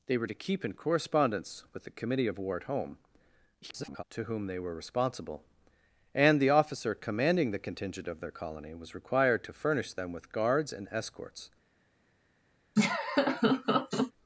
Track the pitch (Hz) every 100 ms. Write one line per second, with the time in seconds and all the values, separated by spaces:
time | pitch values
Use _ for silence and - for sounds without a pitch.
0 | - 127 110 107 - 196 117 - 151 165
1 | - 151 135 104 - - - - - -
2 | 113 131 117 92 95 87 - 135 76 -
3 | _ _ _ _ _ _ - - - -
4 | 87 - 113 110 98 90 90 82 - 123
5 | 127 - 80 76 _ _ _ _ _ _
6 | _ 135 147 147 135 147 151 127 117 101
7 | - 107 147 180 131 98 - 87 98 90
8 | 85 80 82 - 85 78 76 85 80 92
9 | - 127 135 110 - - - 147 - -
10 | 90 85 - 113 110 139 151 - 98 110
11 | 107 - - - - _ _ _ _ _
12 | _ _ _ _ _ _ _ 214 - -
13 | - - - - 226 262 - 240 - -
14 | 262 _